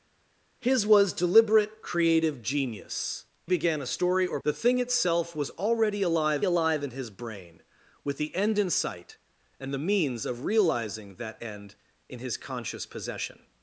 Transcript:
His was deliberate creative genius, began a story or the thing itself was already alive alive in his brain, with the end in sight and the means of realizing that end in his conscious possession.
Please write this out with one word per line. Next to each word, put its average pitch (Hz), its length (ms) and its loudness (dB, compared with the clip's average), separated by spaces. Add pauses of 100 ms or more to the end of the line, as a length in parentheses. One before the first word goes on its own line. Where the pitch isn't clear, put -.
(600)
His 240 260 2
was 202 280 6
deliberate 208 640 4
creative 160 600 2
genius, 120 840 -6 (200)
began 160 360 0
a 131 60 -6
story 180 380 0
or 160 180 -4
the 147 100 2
thing 247 240 2
itself 175 580 0
was 147 140 -2
already 214 540 0
alive 151 420 2
alive 160 400 2
in 135 60 -4
his 120 200 -8
brain, 98 520 -10 (420)
with 139 160 -2
the 151 160 -4
end 208 240 2
in 190 140 0
sight - 460 -6 (420)
and 135 120 -6
the 139 160 -2
means 143 380 0
of 123 180 -6
realizing 120 720 0
that 110 240 -10
end 104 360 -10 (340)
in 127 80 -10
his 120 180 -6
conscious 120 520 -8
possession. 110 560 -8 (180)